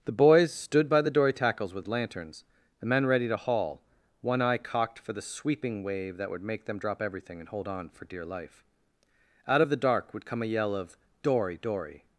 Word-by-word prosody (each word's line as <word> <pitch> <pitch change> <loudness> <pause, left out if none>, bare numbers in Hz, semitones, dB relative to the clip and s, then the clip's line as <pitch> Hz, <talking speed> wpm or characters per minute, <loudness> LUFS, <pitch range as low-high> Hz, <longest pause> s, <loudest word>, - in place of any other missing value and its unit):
The - - -4
boys 155 +4 +8
stood 150 -2 +2
by 150 -1 +6
the 155 - 0
dory 140 -2 +5
tackles 115 -7 -1
with 95 - -9
lanterns, 100 -9 -5 0.4
the - - -8
men 135 +2 +4
ready 130 -2 +3
to 115 -1 0
haul, - - -2 0.4
one 125 +2 0
eye 125 0 +3
cocked 115 0 -3
for 110 - -9
the 105 - -8
sweeping 125 -4 -4
wave 95 -2 -6
that 100 0 -6
would 85 - -7
make 110 +2 -7
them 105 -2 -6
drop 105 +1 -4
everything 95 -4 -8
and 80 - -16
hold 105 -2 -7
on 95 -4 -7
for - - -18
dear - - -11
life. - - -11 0.8
Out 145 - +5
of 160 - +6
the 145 - +1
dark 130 -4 +1
would - - -10
come 120 -1 -5
a - - -2
yell 110 -2 -1
of 95 -3 -7 0.3
"Dory, - - +1
dory!" - - -6
115 Hz, 215 wpm, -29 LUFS, 100-130 Hz, 0.8 s, boys